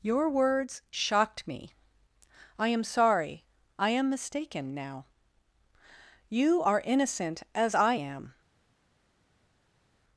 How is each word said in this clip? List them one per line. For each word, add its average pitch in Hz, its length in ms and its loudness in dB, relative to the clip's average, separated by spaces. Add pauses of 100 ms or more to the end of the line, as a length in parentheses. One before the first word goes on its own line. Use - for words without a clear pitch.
Your 262 280 0
words 269 600 0
shocked - 580 0
me. - 260 -12 (840)
I 214 80 0
am 233 160 0
sorry. 196 640 2 (340)
I 202 120 2
am 262 180 0
mistaken 262 640 -6
now. 139 320 -10 (1200)
You 302 340 2
are 202 240 4
innocent 220 580 0 (100)
as 220 220 0
I 220 220 4
am." 139 420 -6 (1800)